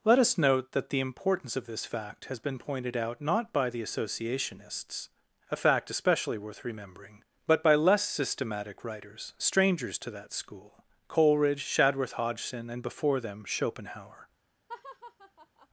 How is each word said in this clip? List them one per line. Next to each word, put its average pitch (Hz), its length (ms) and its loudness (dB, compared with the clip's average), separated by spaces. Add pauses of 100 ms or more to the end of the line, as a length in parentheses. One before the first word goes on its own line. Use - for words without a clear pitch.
Let 233 160 8
us - 200 4
note 135 340 4
that 135 160 0
the 135 140 0
importance 131 560 -2
of 113 80 -6
this 113 180 -8
fact 107 420 -8
has 123 140 -6
been 135 180 -6
pointed 123 380 -6
out 117 240 -4
not 190 320 -2
by 131 160 0
the 120 140 -4
associationists 113 1300 -6 (420)
(a - 60 -2
fact 135 320 2
especially 151 480 0
worth 107 260 -10
remembering) 104 580 -10 (240)
but 156 160 6
by 151 140 8
less 180 280 4
systematic 104 800 -4
writers, 107 540 -12
strangers 175 640 2
to - 120 -6
that 101 220 -12
school, - 540 -14 (240)
Coleridge, 147 520 4
Shadworth 135 500 2
Hodgson, 117 580 -6
and 120 120 -8
before 135 380 0
them, 107 240 -8
Schopenhauer. 104 840 -8 (1500)